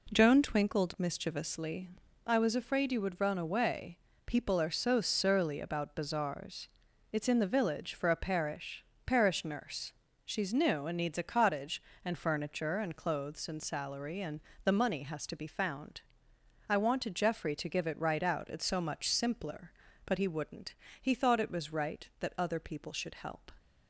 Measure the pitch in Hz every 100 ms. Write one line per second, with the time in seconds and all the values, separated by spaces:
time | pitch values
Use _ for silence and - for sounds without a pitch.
0 | - 214 226 269 285 208 202 208 180 -
1 | 175 - 170 151 160 - 160 175 180 185
2 | - _ - 226 226 233 - 269 277 247
3 | 196 180 196 190 160 208 214 - - 170
4 | _ _ - 240 220 185 156 - 240 247
5 | 180 - 190 196 165 143 - 151 147 -
6 | 147 156 147 - - - - _ _ _
7 | _ 220 - 240 190 262 202 147 170 -
8 | 175 165 - 180 151 165 - - _ _
9 | - 247 202 - 160 147 - - - _
10 | _ _ - - 190 240 320 151 147 175
11 | 170 151 - 240 214 147 147 - - -
12 | 180 180 165 151 147 - 156 190 196 147
13 | 175 147 139 151 - 156 - 147 139 139
14 | 143 185 175 151 - - - 196 240 151
15 | 135 147 - 151 156 - 185 139 151 -
16 | _ _ _ _ _ _ - 202 220 262
17 | 220 175 208 220 160 147 160 180 160 -
18 | 160 156 180 156 - 165 - 185 165 139
19 | - - 240 233 147 - 170 _ - -
20 | - 185 190 160 147 - - - - -
21 | - 262 254 233 214 170 151 156 151 -
22 | - _ - - 175 165 - 151 156 156
23 | - - - - - - _ _